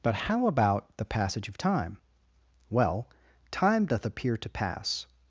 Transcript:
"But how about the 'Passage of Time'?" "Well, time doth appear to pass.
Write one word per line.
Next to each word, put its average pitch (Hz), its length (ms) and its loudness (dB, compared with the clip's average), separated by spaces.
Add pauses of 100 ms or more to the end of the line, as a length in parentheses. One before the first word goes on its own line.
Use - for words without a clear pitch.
"But 113 120 2
how 240 320 0
about 107 500 2
the 107 80 -4
'Passage 101 420 -2
of 104 100 -14
Time'?" 185 420 -2 (680)
"Well, 110 380 2 (440)
time 214 340 2
doth 117 200 -2
appear 113 320 -2
to - 120 -10
pass. - 560 -6 (240)